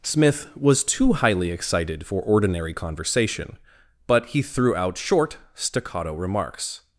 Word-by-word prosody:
Smith 150 -1 +3
was 140 -1 +4
too 260 - +3
highly 95 - +2
excited 80 -2 -3
for 95 -2 -3
ordinary 90 -6 +1
conversation, 80 -1 -2 0.5
but 120 -1 +4
he 140 +4 0
threw 125 -3 +1
out 90 0 -2
short, - - +1 0.2
staccato 85 -3 -4
remarks. 95 +5 -5
100 Hz, 130 wpm, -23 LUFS, 85-135 Hz, 0.5 s, was